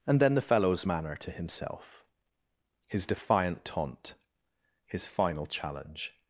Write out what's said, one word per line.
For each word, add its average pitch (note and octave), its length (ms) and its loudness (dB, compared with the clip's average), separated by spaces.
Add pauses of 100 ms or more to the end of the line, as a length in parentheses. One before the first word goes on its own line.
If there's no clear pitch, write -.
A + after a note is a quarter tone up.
And C#3+ 120 6
then C#3 160 6
the C3+ 60 4
fellow's F#2+ 480 2
manner D#2+ 340 -2
to - 140 -10
himself, - 720 -4 (840)
his G2 180 0
defiant F#2 580 0
taunt, - 520 -8 (720)
his - 200 -2
final D#2+ 400 -2
challenge! D2 720 -10 (140)